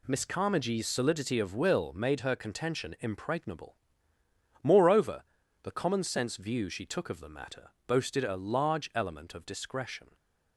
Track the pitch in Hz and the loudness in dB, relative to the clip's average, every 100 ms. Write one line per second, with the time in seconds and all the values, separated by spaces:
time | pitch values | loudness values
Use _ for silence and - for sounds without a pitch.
0 | - 131 - 170 202 180 117 113 107 - | -2 -4 -2 0 2 2 0 -2 -2 0
1 | 127 165 131 120 98 101 185 135 76 80 | 2 0 0 0 0 0 4 4 2 -2
2 | 123 143 135 123 107 - 165 160 87 - | 0 0 0 -2 -4 -4 -4 -4 -8 -6
3 | 117 101 - 160 - 85 - _ _ _ | -6 -4 -4 -4 -6 -10 -14 _ _ _
4 | _ _ _ _ _ _ 131 196 170 214 | _ _ _ _ _ _ 6 8 10 6
5 | 151 69 _ _ _ _ - - 175 131 | 4 -6 _ _ _ _ -10 -4 0 0
6 | 175 - 120 - 98 123 92 - 87 - | 0 -2 -2 -4 -4 -2 -2 -6 -6 -6
7 | - 85 73 73 - - - _ - 127 | -6 -8 -8 -12 -14 -14 -18 _ 2 2
8 | 123 139 123 92 98 123 151 156 - 117 | 4 -2 -2 -2 0 2 2 0 -2 -2
9 | 95 76 82 87 - 98 - 131 127 - | -2 -6 -12 -14 -10 -10 -8 -8 -8 -12
10 | - _ _ _ _ | -16 _ _ _ _